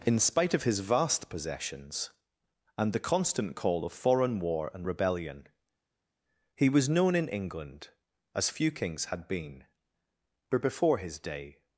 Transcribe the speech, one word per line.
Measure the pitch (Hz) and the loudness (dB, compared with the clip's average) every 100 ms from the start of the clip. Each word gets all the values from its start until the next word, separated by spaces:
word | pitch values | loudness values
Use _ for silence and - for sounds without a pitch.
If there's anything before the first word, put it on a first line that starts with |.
In | - 117 | 4 4
spite | - - 175 | 2 2 2
of | 170 | 2
his | 123 101 | 2 0
vast | 95 123 160 - - | 2 2 4 -2 -4
possessions, | 85 78 71 - 69 69 - - _ _ _ _ _ _ | -8 -6 -6 -8 -10 -10 -8 -8 _ _ _ _ _ _
and | - 107 | -2 0
the | 107 | 0
constant | - 180 180 - 98 | 0 0 2 0 -2
call | - 101 87 | 0 0 0
of | 82 | -2
foreign | - 127 127 127 107 | 0 2 4 2 0
war | 85 82 78 | 0 -2 -4
and | 92 90 | -6 -6
rebellion, | 87 95 90 80 69 - _ _ _ _ _ _ _ _ _ _ | 0 0 0 -4 -12 -18 _ _ _ _ _ _ _ _ _ _
he | - 135 | 2 4
was | 143 135 | 6 4
known | 165 185 | 4 4
in | 175 160 | 2 0
England | 104 92 82 73 69 - _ _ _ _ | -4 -4 -8 -12 -14 -20 _ _ _ _
as | - - | -4 -4
few | - 156 | 0 -2
kings | 151 92 80 - | 0 -4 -4 -6
had | 87 85 | -6 -4
been | 92 76 67 - _ _ _ _ | -4 -4 -14 -20 _ _ _ _
',"«"«but' | _ _ _ _ 127 | _ _ _ _ 0
before | 127 - 170 120 | 0 2 2 4
his | 90 78 | 0 -8
day. | 85 73 71 - _ | -8 -8 -8 -16 _